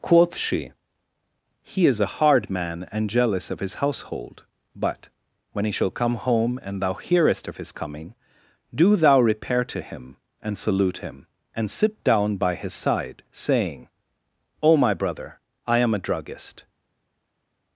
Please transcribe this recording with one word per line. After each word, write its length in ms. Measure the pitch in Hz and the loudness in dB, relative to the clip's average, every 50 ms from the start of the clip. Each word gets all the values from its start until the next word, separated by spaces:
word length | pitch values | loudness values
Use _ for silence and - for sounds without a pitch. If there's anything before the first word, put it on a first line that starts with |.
Quoth 340 | - - 170 170 175 170 - | 4 6 6 6 6 4 2
she, 360 | - - - - 82 69 64 - _ _ _ _ _ _ _ _ _ _ _ _ _ _ _ _ _ | -8 -4 -4 -4 -4 -4 -8 -16 _ _ _ _ _ _ _ _ _ _ _ _ _ _ _ _ _
"He 240 | _ - - 190 180 | _ -8 0 2 2
is 140 | 143 120 101 | 2 4 2
a 200 | 101 92 - - | -2 -2 0 2
hard 300 | 156 151 143 123 101 - | 4 4 4 4 2 -2
man 380 | 95 92 87 85 82 85 87 - | -4 -4 -4 -4 -6 -8 -10 -6
and 180 | - 107 107 101 | -4 -2 -2 0
jealous 420 | 104 123 123 117 98 92 - - | 0 0 2 2 0 -2 -4 -6
of 80 | 95 - | -6 -6
his 160 | 98 92 - | -6 -8 -4
household: 720 | - 143 147 139 - - - - 65 60 - - - _ _ _ _ _ _ _ | -2 -2 -2 -2 -4 -8 -8 -8 -8 -8 -12 -16 -20 _ _ _ _ _ _ _
but, 340 | 101 101 92 - _ - - _ _ _ _ _ _ _ _ _ | -4 -4 -4 -4 _ -16 -20 _ _ _ _ _ _ _ _ _
when 100 | 104 104 | -4 -4
he 80 | 107 | -2
shall 200 | 95 - 107 95 | 0 0 -2 -2
come 240 | - - 123 117 123 | 0 -2 -2 -2 -2
home 440 | 110 - 127 120 113 113 120 123 127 - | -2 -2 0 0 2 0 0 -2 -6 -8
and 180 | 98 101 95 | -8 -6 -4
thou 140 | 95 92 95 | -2 -4 -4
hearest 520 | - - - 175 175 160 120 95 - - | -6 -2 0 2 4 4 2 2 0 -4
of 100 | - 85 | -12 -10
his 140 | - 87 - | -8 -10 -10
coming, 440 | - - - 73 73 76 80 95 117 _ _ _ _ _ _ _ _ _ _ _ - | -8 -8 -8 -8 -8 -10 -12 -14 -16 _ _ _ _ _ _ _ _ _ _ _ 0
do 220 | 120 170 208 208 | 2 4 4 4
thou 260 | 180 156 147 139 135 | 4 6 6 6 6
repair 420 | 120 113 107 - - - 123 123 123 | 4 4 2 -2 -2 -2 -2 -2 -2
to 160 | - - - | -2 -6 -10
him 360 | - - - 73 64 65 - _ _ _ _ _ | -8 -8 -12 -14 -14 -16 -18 _ _ _ _ _
and 160 | - 110 104 | -8 -6 -6
salute 420 | - - 110 98 95 98 92 - - | -2 0 0 2 4 2 2 0 -4
him 280 | - 80 65 67 - _ _ _ _ _ _ | -12 -12 -12 -14 -20 _ _ _ _ _ _
and 140 | 113 110 101 | -6 -4 -4
sit 340 | - - 214 214 214 _ _ | 0 2 2 0 0 _ _
down 340 | 131 117 104 104 107 104 | 2 4 4 2 0 0
by 180 | 92 98 90 87 | 0 0 0 0
his 180 | - - 95 - | -2 -4 -6 -4
side, 480 | - - 143 120 92 71 65 65 - _ _ | -2 0 0 0 0 -2 -6 -12 -16 _ _
saying, 580 | _ - - - 139 120 101 85 71 65 - _ _ _ _ _ _ _ _ _ _ _ _ _ _ _ - | _ -6 0 0 2 2 0 -2 -6 -10 -18 _ _ _ _ _ _ _ _ _ _ _ _ _ _ _ 4
'O 120 | 156 160 | 6 6
my 180 | 147 131 110 101 | 6 4 2 2
brother, 460 | 82 95 90 80 76 67 71 - _ _ _ _ _ _ | 0 -2 -4 -4 -6 -10 -14 -14 _ _ _ _ _ _
I 100 | - 120 | 0 2
am 160 | 120 123 117 110 | 2 2 2 0
a 60 | 101 | -2
druggist.' 640 | - - 90 80 78 76 71 - - - - - _ _ _ _ _ _ _ _ _ _ _ _ _ _ _ _ _ _ _ _ _ _ _ | -2 -4 -4 -4 -4 -10 -12 -12 -14 -16 -16 -18 _ _ _ _ _ _ _ _ _ _ _ _ _ _ _ _ _ _ _ _ _ _ _